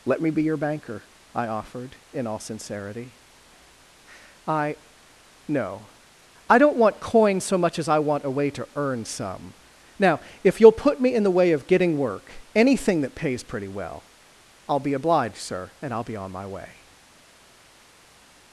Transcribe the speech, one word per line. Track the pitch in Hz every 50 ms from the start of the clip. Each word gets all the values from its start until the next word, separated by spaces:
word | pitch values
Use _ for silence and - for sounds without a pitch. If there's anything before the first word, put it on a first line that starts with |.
| _
"Let | 123 127 -
me | 165 160
be | 147 160
your | 156 156 156
banker," | 143 156 147 151 151 - - 110 101 - - - - - _ -
I | 117 120
offered, | 110 110 107 107 - - 127 123 135 - - _ _
in | - 151 123
all | 110 110 107
sincerity; | - - 110 107 - - 110 104 101 101 104 117 120 127 - _ _ _ _ _ _ _ - - - - _ _ _ _ _ _ _ - - - - - - - _
"I" | - 156 156 147 151 151 - - - _ - - _ - _ _ - - _ -
"No; | - 147 135 110 92 98 104 107 - - - _ _ _ _ _ _ _ - _ -
I | 220
don't | 240 285 302 -
want | 254 226 202 - -
coin | - - - 226 214 208 196 185
so | - - 196
much | 185 175 165 -
as | - 151
I | 160 156 156
want | 151 147 147 143 143
a | 139
way | 127 143 143 143
to | 143 131 120 - -
earn | 143 143 139 131 117 107
some. | - - - 120 95 92 95 - 92 - - - - _ _ - - - -
Now, | 196 180 156 - - - - - -
if | 190 - -
you'll | 220 220
put | 220 - - 285 285 285
me | 254 247 254
in | 226
the | 208 196
way | 175 185 180 175
of | 160 139 120
getting | - 185 180 185 175 156
work, | 143 139 117 95 92 - - - - - - -
anything | 214 233 269 269 - - - 190 156
that | 139 123 -
pays | - 165 147 127 113 -
pretty | - - 107 98
well, | 95 98 101 87 82 - 80 - - _ _ - - - - - _ _ _ _
I'll | - 147 139
be | 135 147 139
obliged, | 131 135 165 170 151 123 110 -
sir, | - - - 101 92 92 92 - -
and | - 139 117
I'll | 113 120
be | - 113
on | 101 95 95
my | 92 92 101
way." | 98 98 90 - - - - - - - _ _ _ _ _ _ _ _ _ _ _ _ _ _ _ _ _ _ _ _ _ _ _ _ _ _ _ _ _ _ _